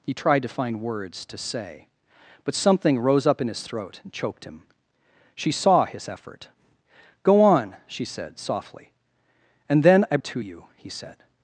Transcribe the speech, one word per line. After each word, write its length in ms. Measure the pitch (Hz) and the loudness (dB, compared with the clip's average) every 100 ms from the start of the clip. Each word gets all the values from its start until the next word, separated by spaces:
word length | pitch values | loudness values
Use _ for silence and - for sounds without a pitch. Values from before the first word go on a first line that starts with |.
He 120 | - | -8
tried 280 | 131 165 143 | -4 0 0
to 60 | 123 | -2
find 340 | - 123 110 | -6 -6 -6
words 440 | 113 110 92 - | -6 -8 -10 -14
to 120 | - 107 | -16 -14
say, 500 | - 123 95 73 _ _ _ _ _ _ | -10 -10 -10 -16 _ _ _ _ _ _
but 120 | - | -10
something 440 | - 196 190 165 127 | 0 2 4 2 2
rose 280 | 127 139 147 | 2 2 2
up 120 | 135 | 0
in 80 | 120 | -4
his 140 | 101 | -6
throat 380 | - 117 92 - | -10 -10 -10 -16
and 80 | 196 | -16
choked 340 | - 113 - | -10 -10 -10
him. 180 | - 80 _ _ _ _ _ _ _ | -18 -20 _ _ _ _ _ _ _
She 160 | - 160 | -8 -6
saw 340 | - 196 175 | 0 4 4
his 240 | 110 104 - | 2 -6 -14
effort. 400 | 98 - - - _ _ _ _ _ _ _ | -14 -18 -20 -20 _ _ _ _ _ _ _
"Go 180 | 190 202 | 4 6
on," 340 | 208 160 104 92 _ | 6 4 0 -14 _
she 180 | - | -10
said, 340 | 123 - 80 - | -10 -8 -12 -12
softly. 500 | - 104 - - - _ _ _ _ _ _ _ _ | -6 -6 -8 -20 -20 _ _ _ _ _ _ _ _
"And 140 | 147 | 4
then 220 | 156 190 208 | 6 6 4
I 60 | 143 | -2
to 220 | - 127 | -4 -10
you," 280 | 101 82 - _ | -10 -14 -20 _
he 120 | 98 | -18
said. 280 | - 80 - _ _ | -16 -16 -20 _ _